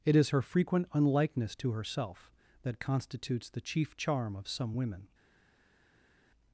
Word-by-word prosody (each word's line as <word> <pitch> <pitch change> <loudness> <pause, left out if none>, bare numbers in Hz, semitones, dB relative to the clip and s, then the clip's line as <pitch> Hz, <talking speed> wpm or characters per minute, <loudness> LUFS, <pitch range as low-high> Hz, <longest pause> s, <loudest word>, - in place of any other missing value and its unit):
It 150 0 +6
is 150 -5 +8
her 140 - +4
frequent 180 +5 +2
unlikeness 145 -5 +3
to 130 - -1
herself 110 -2 -5 0.3
that 120 -3 -4
constitutes 130 -3 -3
the 120 - -7
chief 155 +3 -2
charm 125 -9 -1
of 100 +1 -11
some 120 -4 -3
women. 100 -6 -4
130 Hz, 140 wpm, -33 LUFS, 115-150 Hz, 0.3 s, is